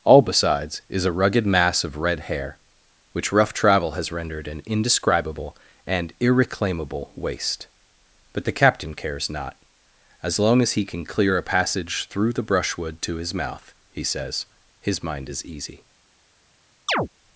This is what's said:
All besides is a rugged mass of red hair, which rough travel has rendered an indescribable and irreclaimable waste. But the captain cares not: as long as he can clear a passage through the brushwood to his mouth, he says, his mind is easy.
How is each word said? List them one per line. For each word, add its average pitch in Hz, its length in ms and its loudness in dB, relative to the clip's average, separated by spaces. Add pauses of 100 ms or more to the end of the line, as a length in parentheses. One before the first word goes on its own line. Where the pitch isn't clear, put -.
All 131 200 10
besides 76 640 0
is 92 160 -2
a 92 60 4
rugged 101 340 2
mass 90 380 4
of 73 140 -6
red 82 240 0
hair, 69 360 -6 (540)
which - 220 -4
rough 104 200 4
travel 98 380 2
has 82 220 -6
rendered 80 340 -8
an 73 180 -8
indescribable 87 920 0 (280)
and 87 360 -2
irreclaimable 92 960 0
waste. - 500 -6 (640)
But 131 140 -6
the 107 80 0
captain 87 420 2
cares 73 340 -6
not: 71 280 -8 (680)
as 87 160 -2
long 113 220 6
as 113 120 0
he 104 120 0
can 85 180 -8
clear 98 340 2
a 87 60 -2
passage 90 640 -2
through 110 240 0
the - 160 -4
brushwood 85 540 -2
to 85 160 -4
his 87 160 -6
mouth, - 400 -6 (180)
he - 140 -8
says, - 400 -6 (340)
his - 240 -4
mind 73 260 -6
is 69 160 -10
easy. - 380 -12 (1500)